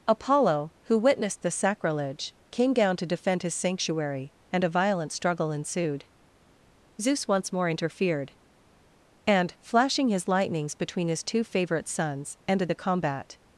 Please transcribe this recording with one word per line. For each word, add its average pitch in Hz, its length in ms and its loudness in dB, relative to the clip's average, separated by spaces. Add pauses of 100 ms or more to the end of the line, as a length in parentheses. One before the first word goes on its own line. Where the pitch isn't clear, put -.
Apollo, 214 640 2 (100)
who 226 140 2
witnessed 220 440 2
the 175 100 -2
sacrilege, 156 800 -2 (180)
came 254 220 2
down 202 240 4
to 185 80 -4
defend 180 380 -2
his 170 120 -4
sanctuary, 151 800 -2 (180)
and 180 120 2
a 180 60 2
violent 180 420 0
struggle 165 400 -2
ensued. 147 540 -4 (960)
Zeus 262 280 0
once 196 240 0
more 180 180 0
interfered, 165 640 -2 (920)
and, 185 320 2
flashing 262 500 2
his 196 180 0
lightnings 185 460 0
between 175 340 -2
his 160 160 -2
two 226 200 0
favourite 175 440 -2
sons, 147 500 -4 (100)
ended 185 220 0
the 165 80 -2
combat. 165 640 -4 (180)